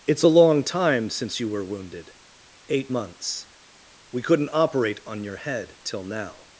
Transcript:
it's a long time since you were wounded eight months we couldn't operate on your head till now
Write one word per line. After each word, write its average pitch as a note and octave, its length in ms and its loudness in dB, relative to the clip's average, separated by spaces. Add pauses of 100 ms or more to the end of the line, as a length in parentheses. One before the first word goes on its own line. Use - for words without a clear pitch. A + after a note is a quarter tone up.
it's D3+ 160 2
a F3+ 40 8
long D#3+ 360 8
time C#3 480 0
since - 280 -6
you A#2 80 -2
were G#2 160 -4
wounded F#2 500 -10 (560)
eight C3+ 220 -2
months G#2+ 580 -8 (680)
we B2 100 -4
couldn't D3 300 2
operate C#3 520 0
on G#2 200 -10
your G2+ 100 -8
head A#2 500 -8
till G2 200 -8
now G2+ 440 -10 (120)